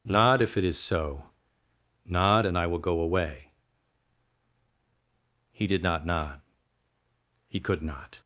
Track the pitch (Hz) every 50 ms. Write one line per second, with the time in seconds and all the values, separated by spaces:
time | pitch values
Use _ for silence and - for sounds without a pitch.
0 | _ - 95 104 113 123 131 127 117 104 - 101 92 90 80 - - - 98 82
1 | 78 73 69 69 - - _ _ _ _ _ _ _ _ _ _ _ _ _ _
2 | _ - 87 87 92 98 104 110 104 95 87 90 87 85 87 85 - 92 87 82
3 | 82 82 90 92 85 78 78 80 - _ _ _ _ _ _ _ _ _ _ _
4 | _ _ _ _ _ _ _ _ _ _ _ _ _ _ _ _ _ _ _ _
5 | _ _ _ _ _ _ _ _ _ _ _ - 113 92 98 90 90 90 85 78
6 | 78 82 87 80 76 73 71 73 _ _ _ _ _ _ _ _ _ _ _ _
7 | _ _ _ _ _ _ _ _ _ _ - 95 - - 95 78 78 78 71 69
8 | - - - - _